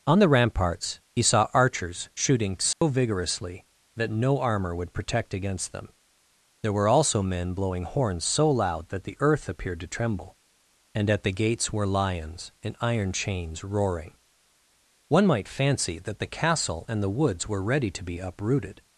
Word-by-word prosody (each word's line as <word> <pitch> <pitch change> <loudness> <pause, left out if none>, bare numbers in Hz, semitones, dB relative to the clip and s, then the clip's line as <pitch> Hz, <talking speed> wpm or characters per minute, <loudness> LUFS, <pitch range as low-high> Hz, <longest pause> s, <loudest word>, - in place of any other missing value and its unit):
On - - +7
the 205 -3 +8
ramparts 110 - +2
he 120 - 0
saw 105 -1 +6
archers 90 -9 +2
shooting 110 -9 +2
so 165 - +3
vigorously 95 - -1 0.3
that 115 -1 -2
no 125 +6 +1
armor 100 -8 -1
would 85 0 -7
protect 110 +1 -3
against 95 -2 -4
them; - - -12 0.7
there 105 -2 0
were 100 0 +2
also 140 -3 +5
men 90 -1 -3
blowing 95 -1 -3
horns 95 - -2
so 150 - +4
loud 90 - 0
that 95 -1 -7
the 100 0 -10
earth 145 +1 +3
appeared 90 -3 -7
to 90 - -10
tremble; 115 -5 -5 0.6
and 105 -1 0
at 105 -2 +2
the 105 - 0
gates 110 +4 0
were 105 -1 -1
lions, 95 -3 -3
in 105 - -6
iron 115 -5 0
chains, 90 -5 -4
roaring 100 -5 -3 0.9
one 200 +1 +6
might 165 - +2
fancy 135 -11 0
that - - -9
the - - -4
castle 80 - 0
and 110 -3 -3
the 95 - -1
woods 100 - 0
were 100 -2 -3
ready 115 +1 0
to 95 - -9
be 85 -1 -7
uprooted. 105 +9 -3
100 Hz, 170 wpm, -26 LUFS, 90-120 Hz, 0.9 s, the